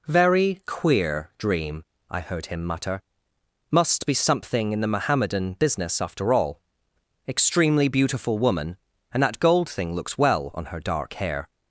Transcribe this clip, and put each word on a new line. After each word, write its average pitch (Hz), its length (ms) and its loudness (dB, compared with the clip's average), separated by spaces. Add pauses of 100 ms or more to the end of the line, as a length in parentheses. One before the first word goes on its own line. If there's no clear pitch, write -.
"Very 180 580 4
queer 82 720 0
dream," 80 460 -2 (260)
I 90 120 -6
heard 82 260 -8
him 85 180 -6
mutter. 87 360 -6 (680)
"Must - 360 2
be 147 80 0
something 120 580 0
in 107 100 -2
the 110 60 0
Mohammedan 101 680 0
business 95 480 -2
after 98 320 -2
all. 80 260 0 (680)
Extremely 151 600 2
beautiful 127 520 0
woman, 90 380 0 (360)
and 131 80 0
that 117 180 0
gold 170 300 4
thing 85 240 -4
looks - 240 -6
well 95 360 0
on 82 120 -8
her 85 140 -10
dark 78 340 -6
hair." 73 340 -6 (220)